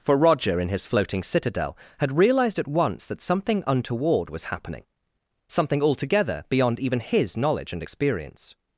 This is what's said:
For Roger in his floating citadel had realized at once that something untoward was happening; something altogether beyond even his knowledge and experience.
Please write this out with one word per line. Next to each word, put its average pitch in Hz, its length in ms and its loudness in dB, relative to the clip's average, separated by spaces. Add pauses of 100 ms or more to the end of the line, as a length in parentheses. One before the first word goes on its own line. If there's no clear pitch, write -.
For 143 160 4
Roger 139 420 4
in 87 100 0
his 95 160 -2
floating 98 380 0
citadel 85 540 -2 (220)
had 139 180 0
realized 240 400 4
at 160 100 -2
once 143 380 0
that - 160 -10
something 196 460 0
untoward 123 640 0
was 78 160 -6
happening; - 380 -8 (640)
something 147 360 0
altogether 143 680 0
beyond 123 300 2
even 127 200 0
his 135 380 0
knowledge 127 340 -2
and 82 120 -6
experience. - 760 -4 (220)